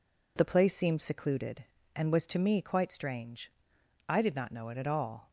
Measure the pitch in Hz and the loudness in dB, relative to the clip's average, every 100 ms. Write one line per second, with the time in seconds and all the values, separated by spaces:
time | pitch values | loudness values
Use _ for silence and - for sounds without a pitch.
0 | _ _ _ - 160 180 190 - 170 160 | _ _ _ 0 4 6 4 4 2 2
1 | - - 147 135 117 120 - _ _ - | 0 0 -2 -2 -4 -10 -18 _ _ -4
2 | 160 160 - 175 190 208 - 185 180 - | 2 2 2 0 2 0 0 -2 0 -2
3 | 143 123 117 120 - _ _ _ _ _ | -4 -6 -10 -14 -16 _ _ _ _ _
4 | - 175 220 139 120 117 113 120 139 151 | -2 0 2 -2 -6 -8 -8 -4 -2 0
5 | 117 113 - | -2 -8 -16